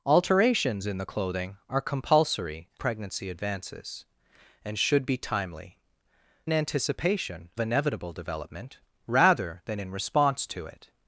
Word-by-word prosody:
Alterations 180 - +4
in 100 -2 -3
the 95 - -4
clothing 95 -1 -4
are 135 +2 +1
compulsory 135 - +1
pregnancy 105 -6 -4
advances, 95 +1 -7 0.6
and 105 0 -7
should 140 +4 +3
be 130 - +1
timely, 90 -10 -5 0.6
in 160 - -3
anticipation 150 - -1
inevitable 115 - 0
development - - -9 0.3
rather 85 +2 +5
than 105 -2 -5
in 95 -1 -7
response 125 +9 +2
to - - -8
it. - - -17
105 Hz, 120 wpm, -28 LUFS, 95-145 Hz, 0.6 s, rather